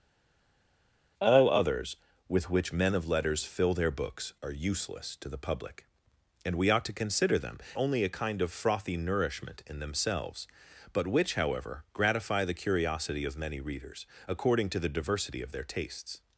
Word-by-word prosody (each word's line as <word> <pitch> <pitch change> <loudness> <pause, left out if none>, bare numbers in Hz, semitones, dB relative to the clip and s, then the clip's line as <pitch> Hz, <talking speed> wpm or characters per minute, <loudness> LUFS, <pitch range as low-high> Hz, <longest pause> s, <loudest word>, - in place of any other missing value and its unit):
All 130 +1 +9
others - - +2 0.3
with 90 0 +1
which 90 -2 +1
men 95 +3 +3
of 85 -4 0
letters 80 -2 +1
fill 90 0 +1
their 85 -2 +2
books 70 - -6
are - - -6
useless 90 +8 -4
to - - -11
the - - -8
public; - - -6 0.6
and 90 -2 -1
we 95 +3 +3
ought 110 +2 +5
to 110 0 -5
consider 105 -3 +3
them - - -9 0.2
only 130 -1 +1
a 95 - -2
kind 110 -3 -2
of 90 -2 0
frothy 105 -3 0
nourishment 90 +4 -2
in 75 -2 -11
themselves; 75 -1 -2 0.5
but - - 0
which, - - +3
however, 75 - -2
gratify 105 -1 +2
the 90 -2 -3
curiosity 80 -6 0
of 70 0 -4
many 80 -3 -6
readers, 70 -1 -9 0.2
according 115 -6 +2
to 100 - -1
the 85 -2 -1
diversity 85 -5 -2
of - - -9
their - - -7
tastes. - - -7
90 Hz, 165 wpm, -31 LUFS, 80-105 Hz, 0.6 s, All